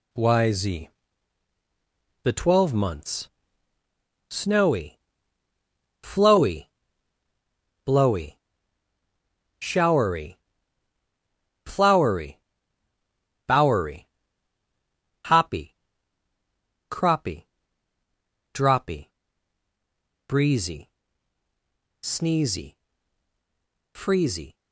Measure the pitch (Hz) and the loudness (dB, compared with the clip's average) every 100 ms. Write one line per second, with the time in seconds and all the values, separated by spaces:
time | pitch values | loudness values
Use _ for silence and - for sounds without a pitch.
0 | _ - 113 117 113 98 98 85 78 _ | _ -2 2 2 2 0 -4 -6 -10 _
1 | _ _ _ _ _ _ _ _ _ _ | _ _ _ _ _ _ _ _ _ _
2 | _ _ 123 110 175 185 185 110 98 76 | _ _ -4 0 2 4 2 0 -2 -6
3 | - - - _ _ _ _ _ _ _ | -10 -12 -12 _ _ _ _ _ _ _
4 | _ _ _ - 196 208 190 101 73 _ | _ _ _ -8 -2 0 2 0 -6 _
5 | _ _ _ _ _ _ _ _ _ _ | _ _ _ _ _ _ _ _ _ _
6 | - 196 208 208 117 78 - _ _ _ | -10 2 6 6 4 -2 -16 _ _ _
7 | _ _ _ _ _ _ _ _ - 139 | _ _ _ _ _ _ _ _ 0 2
8 | 135 98 76 _ _ _ _ _ _ _ | 4 0 -6 _ _ _ _ _ _ _
9 | _ _ _ _ _ _ - 180 170 156 | _ _ _ _ _ _ -4 0 2 2
10 | 104 85 76 - _ _ _ _ _ _ | 0 -4 -10 -18 _ _ _ _ _ _
11 | _ _ _ _ _ _ - - 196 190 | _ _ _ _ _ _ -14 0 4 4
12 | 135 92 73 - _ _ _ _ _ _ | 2 -2 -6 -16 _ _ _ _ _ _
13 | _ _ _ _ - 131 151 107 78 76 | _ _ _ _ -2 2 2 0 -4 -12
14 | _ _ _ _ _ _ _ _ _ _ | _ _ _ _ _ _ _ _ _ _
15 | _ _ - 165 - 90 76 _ _ _ | _ _ 2 2 2 -8 -12 _ _ _
16 | _ _ _ _ _ _ _ _ _ - | _ _ _ _ _ _ _ _ _ -4
17 | 180 156 - 80 _ _ _ _ _ _ | -2 0 -4 -12 _ _ _ _ _ _
18 | _ _ _ _ _ - 139 131 - 76 | _ _ _ _ _ -2 0 0 -2 -14
19 | - _ _ _ _ _ _ _ _ _ | -14 _ _ _ _ _ _ _ _ _
20 | _ _ _ 135 147 131 85 78 - _ | _ _ _ 0 0 0 -4 -12 -18 _
21 | _ _ _ _ _ _ _ _ _ _ | _ _ _ _ _ _ _ _ _ _
22 | - - 165 160 147 - 69 _ _ _ | -12 -6 -2 0 -2 -4 -10 _ _ _
23 | _ _ _ _ _ _ _ _ _ - | _ _ _ _ _ _ _ _ _ -10
24 | - 190 151 85 73 _ _ | -2 0 0 -4 -12 _ _